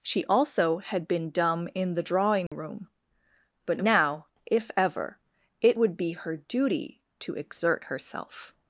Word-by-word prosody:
She - - -1
also 175 - +4
had 185 -3 -5
been 165 -2 -1
dumb 170 +1 0
in 185 -1 -2
the 170 0 -2
drawing 185 -1 +1
room; 185 +5 -10 0.8
but - - 0
now, 155 -8 +3 0.2
if 225 0 0
ever, 190 -1 -1 0.4
it 230 0 +5
would 225 -7 +2
be 175 -3 -2
her 165 -1 -7
duty 245 - -2 0.2
to - - -6
exert - - -1
herself. - - -7
180 Hz, 145 wpm, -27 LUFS, 165-215 Hz, 0.8 s, it